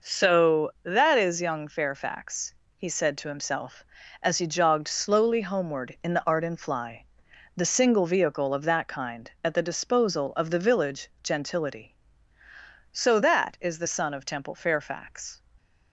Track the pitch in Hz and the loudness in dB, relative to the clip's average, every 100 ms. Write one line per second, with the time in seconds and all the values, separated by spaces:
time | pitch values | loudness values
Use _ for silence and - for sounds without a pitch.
0 | - - 190 170 165 156 151 _ 175 196 | -8 2 6 6 6 4 0 _ -2 2
1 | 302 269 185 170 175 156 151 - 143 139 | 4 4 2 0 -4 -4 -6 -4 -4 -4
2 | 135 - - - - - _ _ 175 - | -8 -8 -10 -10 -10 -14 _ _ -8 -2
3 | 160 143 151 143 - 139 127 - _ - | -2 -2 -10 -10 -6 -6 -6 -16 _ -20
4 | - - 185 170 170 160 165 156 151 - | -20 -4 -2 -2 -2 2 4 4 0 -6
5 | - 208 226 233 185 190 170 143 127 - | 2 2 4 0 -2 -4 -4 -6 -8 -8
6 | 175 175 - 160 165 170 - 131 120 113 | -2 0 2 0 0 -6 -4 -4 -6 -12
7 | _ _ _ - - - 170 - 254 220 | _ _ _ -20 -14 -4 -2 4 4 4
8 | 170 190 160 151 139 139 151 165 - 147 | 4 2 2 0 -2 0 0 -2 -2 -8
9 | 123 117 117 _ 165 170 170 160 - 247 | -8 -8 -16 _ -2 -2 -2 -6 0 2
10 | 220 165 135 - 160 170 196 233 143 139 | 2 0 -4 -2 -2 0 2 2 0 -6
11 | - _ - 151 143 175 147 113 107 _ | -16 _ -4 -4 -2 -4 -4 -8 -20 _
12 | _ _ _ _ - - - - _ - | _ _ _ _ -20 -20 -20 -20 _ -2
13 | 254 220 277 302 - - 180 160 170 - | 2 4 4 4 0 -4 -8 -4 -6 -4
14 | 156 143 - 147 139 - 175 151 - - | -4 -4 -8 -8 -8 -4 -2 -2 -4 -14
15 | - - - - _ _ _ _ _ | -14 -16 -18 -18 _ _ _ _ _